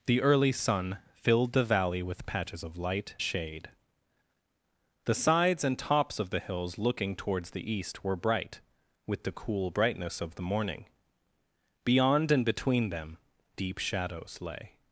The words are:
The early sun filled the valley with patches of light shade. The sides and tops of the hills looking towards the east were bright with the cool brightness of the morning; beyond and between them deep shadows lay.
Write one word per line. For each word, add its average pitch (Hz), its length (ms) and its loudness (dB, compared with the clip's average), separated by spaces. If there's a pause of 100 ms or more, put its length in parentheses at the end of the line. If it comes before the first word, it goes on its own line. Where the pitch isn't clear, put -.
The 123 160 4
early 139 300 6
sun 95 460 0 (160)
filled 120 400 4
the 131 100 4
valley 92 380 4
with 90 240 -6
patches 85 380 -4
of 82 140 -10
light 92 440 -4
shade. 80 480 -6 (1400)
The 113 100 2
sides 170 500 2
and 131 120 0
tops - 420 0
of 95 120 -4
the 92 80 -2
hills 90 400 -4
looking 101 380 -2
towards 92 340 -4
the - 180 -8
east 104 360 -6
were 95 100 0
bright 107 460 -2 (460)
with 104 180 -4
the 95 80 -2
cool 98 380 -4
brightness 92 500 0
of 85 160 -8
the 90 60 -6
morning; 98 420 -2 (960)
beyond 135 480 4
and 131 140 4
between 117 440 0
them 80 300 -6 (380)
deep 92 220 -4
shadows 90 600 -4
lay. - 360 -10 (140)